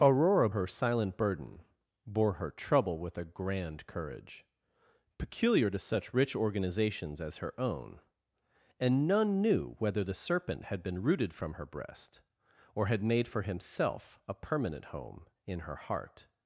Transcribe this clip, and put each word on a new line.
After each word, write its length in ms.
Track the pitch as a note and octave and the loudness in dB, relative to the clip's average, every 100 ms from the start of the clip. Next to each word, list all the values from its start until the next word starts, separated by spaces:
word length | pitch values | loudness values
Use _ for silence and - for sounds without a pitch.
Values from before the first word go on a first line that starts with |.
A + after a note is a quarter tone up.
Aurora 460 | C#3+ C3 E3+ G3 A2+ | 8 6 6 6 4
her 180 | G2+ F#2 | 2 -4
silent 500 | - A#2+ A#2+ G2+ F#2 | 0 0 2 0 2
burden 440 | G#2 E2+ A#1+ B1+ - _ _ _ A2+ | 0 0 -6 -14 -20 _ _ _ -4
bore 280 | G#2 G#2+ | 2 2
her 160 | F2+ D#2+ | 2 -6
trouble 480 | - - C#3+ F#2+ D#2+ | -8 2 2 2 -4
with 180 | E2+ F2 | -6 -8
a 80 | |
grand 640 | E2 - F#2+ F#2+ E2+ D#2 - | -10 -6 -4 -2 -4 -8 -10
courage, 580 | - D#2 A1 G1+ - _ _ _ _ _ _ _ - | -8 -8 -10 -14 -20 _ _ _ _ _ _ _ -12
peculiar 540 | - - A#3 G#3 G#2 | -10 0 4 4 4
to 80 | F#2+ | 0
such 340 | - G#2+ - | -2 -4 0
rich 240 | B2 C3+ G2+ | 0 2 2
organizations 840 | G#2+ G2+ F#2 F2+ G#2+ - D#2+ D2 | 0 2 0 2 0 0 -8 -6
as 160 | D#2 - | -8 -6
her 200 | E2 - | -10 -4
own, 420 | B2+ D2+ G#1+ - _ _ _ _ _ _ _ _ | -4 -2 -8 -16 _ _ _ _ _ _ _ _
and 280 | B2+ C3 D3+ | 2 4 4
none 340 | G3+ G#3+ G3 | 4 4 4
knew 360 | G#3+ C3+ C2 - | 4 2 0 -2
whether 260 | G#2+ G2+ | 0 0
the 80 | F#2+ | -2
serpent 520 | F#2+ - F3 - D#2 | -4 -2 -2 -2 -6
had 180 | - G2 | -6 -6
been 200 | F#2 F2+ | -4 -2
rooted 300 | A2+ F3+ G2 | 0 2 0
from 220 | - E2+ | -2 -8
her 100 | D#2 | -6
breast, 560 | D2 C#2+ - - - - _ _ _ _ _ | -10 -8 -10 -14 -20 -20 _ _ _ _ _
or 140 | - G2+ | -2 0
had 160 | A2 | 2
made 240 | A2 A#2 A#2 | 2 2 2
for 140 | A2+ | -2
himself 760 | G2 F2+ - - D3 - - - - | -4 -6 -6 -2 -2 -2 -12 -16 -12
a 60 | |
permanent 520 | G2+ - D3+ G#2 D2 - | -10 -4 -2 -2 -4 -8
home 400 | D2 A1+ G1+ - _ - | -10 -10 -14 -20 _ -8
in 140 | F2+ | -8
her 160 | E2 D2 | -6 -12
heart. 500 | - G2+ - - - _ | -4 -6 -6 -18 -20 _